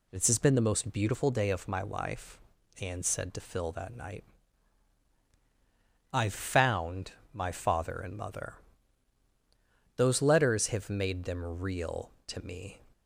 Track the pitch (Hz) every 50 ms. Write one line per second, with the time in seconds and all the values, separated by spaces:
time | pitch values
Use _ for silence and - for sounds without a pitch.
0 | _ _ - 95 - - 117 - - 147 135 123 113 110 104 - - 101 - 104
1 | 104 110 127 - - 139 123 117 101 101 95 90 - - 98 92 98 104 95 -
2 | - - - - - - - - - - _ _ _ _ _ - 101 90 87 90
3 | 87 - - - 95 92 - - - - - 92 85 82 82 - - - - -
4 | - 95 101 - - - - _ _ _ _ _ _ _ _ _ _ _ _ _
5 | _ _ _ _ _ _ _ _ _ _ _ _ _ _ _ _ _ _ _ _
6 | _ _ - 131 113 104 - - - - - 135 131 127 110 90 82 85 90 95
7 | 92 - - - - - - 98 92 90 85 - - 104 87 82 85 - 87 85
8 | 95 - 101 104 104 98 - - - - - - - - _ _ _ _ _ _
9 | _ _ _ _ _ _ _ _ _ _ _ _ _ _ _ _ _ _ _ -
10 | 123 127 123 - 139 143 151 160 151 127 113 104 - - - 101 - - 104 98
11 | 98 95 92 90 87 - 87 87 85 85 85 85 90 95 92 87 82 82 - -
12 | - - - _ _ - - - - - 90 90 95 - - - - - _ _
13 | _